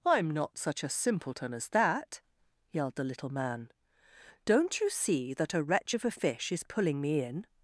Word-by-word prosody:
"I'm 220 - +5
not 150 -1 -3
such 155 -1 -2
a 145 - -3
simpleton 135 - -1
as 115 -1 -5
that!" 265 +7 +2 0.5
yelled 145 -6 -2
the 140 - -3
little 130 +1 -6
man. 125 -4 -4 0.7
"Don't 320 - +5
you 415 -2 +2
see 130 - +1
that 160 +6 -2
a 165 -3 +2
wretch 195 +9 +2
of 235 0 -1
a 240 - +2
fish 125 - -1
is 175 -2 -2
pulling 160 -10 0
me 145 +1 +1
in?" 140 - -6
155 Hz, 190 wpm, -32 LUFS, 135-215 Hz, 0.7 s, I'm